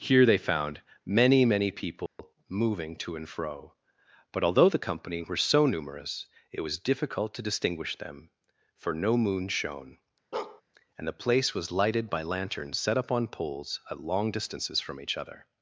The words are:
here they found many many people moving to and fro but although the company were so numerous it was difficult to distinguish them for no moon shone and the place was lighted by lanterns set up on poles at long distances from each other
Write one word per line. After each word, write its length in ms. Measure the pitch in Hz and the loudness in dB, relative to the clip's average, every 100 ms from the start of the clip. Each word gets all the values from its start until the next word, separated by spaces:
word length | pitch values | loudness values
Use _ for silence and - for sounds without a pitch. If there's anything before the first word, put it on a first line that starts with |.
here 240 | - 131 | 6 8
they 140 | 120 98 | 8 6
found 420 | - 80 73 73 _ _ | 2 0 -2 -6 _ _
many 400 | - 104 127 135 | 0 4 6 6
many 240 | 123 101 101 | 6 4 2
people 640 | - 90 - 90 - - _ _ | -2 -8 -6 -10 -10 -20 _ _
moving 460 | 98 113 95 80 | -2 0 0 -6
to 200 | 82 - | -8 -8
and 140 | 80 80 | -8 -8
fro 440 | - 78 71 73 _ _ _ _ _ _ | -6 -6 -6 -14 _ _ _ _ _ _
but 120 | - | 0
although 240 | 87 95 185 | 4 8 6
the 200 | - - | 6 -2
company 340 | 82 - 85 | -6 -4 -6
were 240 | 82 87 | -4 -4
so 220 | - 147 147 | 2 4 4
numerous 600 | 87 71 73 73 - - _ _ | 2 -4 -10 -10 -12 -14 _ _
it 100 | - | -6
was 160 | 80 82 | -6 -4
difficult 560 | - 131 147 - 107 | -2 -2 -2 -4 -6
to 140 | - 107 | -4 -6
distinguish 480 | - 95 82 78 - | -2 -2 -2 -6 -8
them 340 | 78 71 82 _ _ _ _ _ | -10 -12 -18 _ _ _ _ _
for 180 | - | -4
no 240 | 80 98 120 | 0 2 2
moon 300 | 107 95 92 | 2 0 -2
shone 500 | - 78 71 65 - _ _ _ - - - _ _ _ | -4 -4 -8 -14 -20 _ _ _ -8 -8 -14 _ _ _
and 120 | - 80 | -8 -8
the 140 | - | -4
place 340 | 120 123 131 | 2 2 2
was 160 | 98 85 | -4 -2
lighted 360 | 90 104 113 110 | 0 2 0 -2
by 140 | 80 | -4
lanterns 560 | 80 92 95 - 71 - | -2 -4 -4 -6 -6 -4
set 220 | - 123 | 0 0
up 120 | - | 0
on 180 | 120 117 | -2 -2
poles 520 | - 78 69 73 - - | -4 -6 -6 -8 -12 -10
at 160 | 71 | -10
long 260 | 78 95 110 | -2 0 0
distances 480 | 104 - 71 - 80 | -2 -6 -8 -4 -4
from 220 | - 69 | -4 -10
each 160 | 69 73 | -6 -6
other 300 | 71 - _ _ | -8 -14 _ _